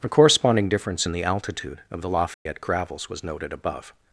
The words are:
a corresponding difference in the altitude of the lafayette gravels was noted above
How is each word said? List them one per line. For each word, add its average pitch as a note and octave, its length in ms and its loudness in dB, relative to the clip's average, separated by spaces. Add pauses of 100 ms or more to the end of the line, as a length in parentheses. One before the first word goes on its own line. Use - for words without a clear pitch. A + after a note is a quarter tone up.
a A#2 60 -6
corresponding B2 580 6
difference F#2+ 380 -2
in F2 80 -2
the F2 140 -4
altitude F2+ 560 -4 (100)
of F2 100 -8
the F2 60 -8
lafayette E2+ 540 -4
gravels F2 480 -4
was F2 120 -10
noted D2+ 300 -8
above C#2+ 420 -8 (200)